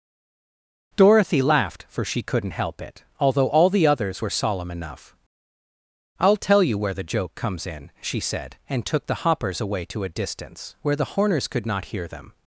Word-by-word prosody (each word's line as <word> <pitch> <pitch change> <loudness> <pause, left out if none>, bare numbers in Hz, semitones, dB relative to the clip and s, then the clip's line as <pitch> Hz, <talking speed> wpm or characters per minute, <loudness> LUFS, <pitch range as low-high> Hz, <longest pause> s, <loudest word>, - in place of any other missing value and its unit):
Dorothy 200 -6 +7
laughed, 130 - +1
for - - -4
she - - -2
couldn't - - -3
help - - -5
it, - - -14 0.2
although 135 -1 +3
all 160 +5 +6
the 190 -5 +4
others 110 -8 0
were 105 - -2
solemn 90 -5 -1
enough. 85 -5 -11 1.0
"I'll 200 +3 +5
tell 200 0 +5
you 110 - +1
where 100 -2 -2
the 95 - -5
joke 80 +1 -4
comes 95 -6 -5
in," 75 -5 -10
she - - -3
said, - - -4
and 130 -4 -4
took 150 -2 -1
the - - -3
Hoppers 165 -6 0
away 100 -4 -3
to 100 +4 -7
a 95 - -3
distance, 80 - -8
where 145 -1 0
the 145 - -3
Horners 200 -8 +1
could 120 -4 -4
not 100 -4 -4
hear 90 -5 -5
them. - - -14
120 Hz, 185 wpm, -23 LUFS, 95-155 Hz, 1.0 s, Dorothy